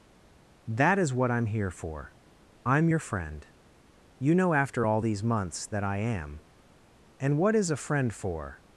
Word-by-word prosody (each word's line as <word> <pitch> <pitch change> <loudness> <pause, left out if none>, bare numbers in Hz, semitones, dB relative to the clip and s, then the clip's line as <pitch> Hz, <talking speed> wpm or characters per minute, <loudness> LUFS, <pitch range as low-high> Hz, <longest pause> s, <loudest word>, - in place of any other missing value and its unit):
That 140 - +4
is 170 -8 +2
what 125 0 +1
I'm 120 -1 +1
here 105 -3 -2
for. 80 -4 -11 0.5
I'm 140 +7 +4
your 160 0 +3
friend. 80 - -7 0.7
You 150 +6 +3
know, 180 -2 +4
after 135 -5 +2
all 110 0 +2
these 110 -3 -2
months, 105 -8 -2
that 100 -2 -4
I 100 0 -2
am. 85 -10 -5 0.8
And 145 +2 +1
what 210 +6 +4
is 210 -7 +3
a 155 - +1
friend 135 -8 -1
for?" 80 -9 -8
115 Hz, 165 wpm, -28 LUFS, 100-145 Hz, 0.8 s, That